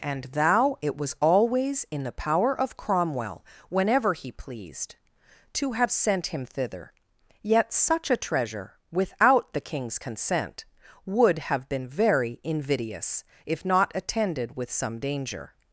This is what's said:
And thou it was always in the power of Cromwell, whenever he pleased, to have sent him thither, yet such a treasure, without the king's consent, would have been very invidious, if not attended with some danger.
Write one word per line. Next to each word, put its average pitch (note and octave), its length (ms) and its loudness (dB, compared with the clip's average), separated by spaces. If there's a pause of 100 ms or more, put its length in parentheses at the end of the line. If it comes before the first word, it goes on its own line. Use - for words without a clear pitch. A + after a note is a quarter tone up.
And C#3 240 -6
thou F3 560 2
it D3+ 160 -2
was C#3+ 240 -4
always A#3 680 4
in C#3+ 120 -4
the B2+ 80 -4
power F3+ 480 0
of - 160 -2
Cromwell, D3 720 -2 (240)
whenever G#3 440 2
he C3+ 180 -8
pleased, G2+ 640 -12 (580)
to C4+ 200 -2
have A#3 180 2
sent F#3+ 360 0
him C3+ 180 -4
thither, A2 480 -6 (480)
yet A3 300 2
such - 380 0
a A#3+ 80 4
treasure, G#2+ 600 -4 (140)
without G#3 600 4
the C#3 80 -2
king's B2+ 380 -6
consent, A#2 680 -4 (400)
would G3 340 4
have C3+ 300 -4
been C3 180 -4
very C3+ 560 2
invidious, C3+ 840 -4 (200)
if D#3 200 -4
not F#3 300 2
attended E3 600 -2
with B2 140 -6
some A#2 280 -4
danger. C3 560 -6 (180)